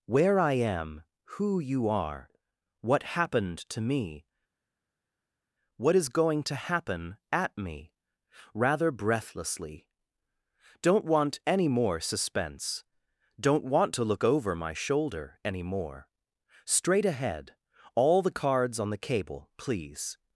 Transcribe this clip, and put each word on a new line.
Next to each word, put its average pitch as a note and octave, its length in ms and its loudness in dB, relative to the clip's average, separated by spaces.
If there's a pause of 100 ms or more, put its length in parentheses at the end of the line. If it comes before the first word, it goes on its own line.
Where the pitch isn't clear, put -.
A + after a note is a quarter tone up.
"Where F3 340 4
I D#3 140 4
am. E2+ 500 0 (320)
Who G3+ 240 0
you C3 280 0
are. D#2 420 -2 (520)
What C3 220 2
happened G#2+ 560 0 (100)
to - 120 -6
me. A2 440 -4 (1500)
What D#3 180 4
is D#3 140 4
going D#3 340 2
to D3 120 -4
happen G2 640 -4 (140)
at F3 260 -2
me," D#2+ 340 -8 (640)
rather D3 380 2
breathlessly. G2 960 -4 (920)
"Don't F#3 240 4
want D3+ 400 2
any F3+ 220 2
more A#2 320 2
suspense. - 840 -4 (560)
Don't C#3+ 240 2
want C3+ 320 2
to A#2+ 80 0
look G#2+ 200 2
over A2 320 2
my E2 180 -6
shoulder C3 720 -4
any F#2+ 200 -4
more. E2 440 -6 (580)
Straight F#3+ 400 2
ahead. A#2 500 -4 (400)
All D#3+ 260 6
the F3 100 2
cards B2+ 480 0
on G#2 120 -2
the G2+ 60 -4
cable, F2+ 600 -6
please." D#2 600 -6 (180)